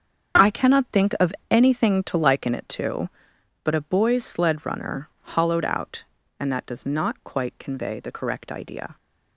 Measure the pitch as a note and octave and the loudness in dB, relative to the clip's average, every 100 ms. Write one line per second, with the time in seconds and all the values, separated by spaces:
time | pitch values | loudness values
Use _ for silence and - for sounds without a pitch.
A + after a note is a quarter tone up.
0 | _ _ _ - G#3 - B3+ C#4 C4 G3 | _ _ _ 2 2 4 4 4 2 2
1 | G3 - E3+ - _ A3+ C4 B3 G#3+ F#3+ | 2 2 0 0 _ 4 4 4 2 0
2 | - E3+ D3+ C#3 A#2+ B2 - - A2 - | 0 2 2 2 0 -4 -6 -6 -4 -4
3 | F3 _ _ _ _ _ - D#3 - F#3 | -6 _ _ _ _ _ -2 -2 0 2
4 | A3+ B3 - - E3+ D#3 - - - - | 2 2 -2 0 0 0 -4 -6 -4 -6
5 | D3+ _ - - E3 E3 - - - - | -8 _ -4 0 2 2 0 -2 -4 -12
6 | - _ _ _ C#3+ C3 - A#2+ C#3 D3 | -18 _ _ _ -2 -2 -4 -6 -2 -2
7 | F#3+ - - C3+ B2+ _ - C3+ A2 A2 | -2 -4 -6 -4 -4 _ -8 -6 -4 -6
8 | A#2 - B2+ A#2 - - - - - - | -8 -6 -4 -4 -6 -10 -8 -10 -10 -14
9 | _ _ _ | _ _ _